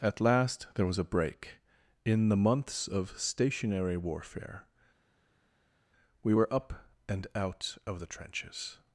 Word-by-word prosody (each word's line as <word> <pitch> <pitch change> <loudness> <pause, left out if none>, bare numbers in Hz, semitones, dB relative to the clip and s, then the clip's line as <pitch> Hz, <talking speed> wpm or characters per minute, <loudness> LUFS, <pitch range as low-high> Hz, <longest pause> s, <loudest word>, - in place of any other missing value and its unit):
At 105 -2 +1
last 125 +3 +4
there 100 - +2
was 90 0 -1
a - - +2
break - - -2 0.5
in 110 -1 +4
the 105 - +5
months 115 +7 +3
of 95 0 -4
stationary 100 -8 +1
warfare. 85 -3 -8 1.6
We 110 - +4
were 110 +2 +5
up 135 0 -3 0.2
and 95 -2 -4
out 95 -2 -3
of 90 -4 -6
the 85 - -9
trenches. - - -8
105 Hz, 135 wpm, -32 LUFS, 95-115 Hz, 1.6 s, the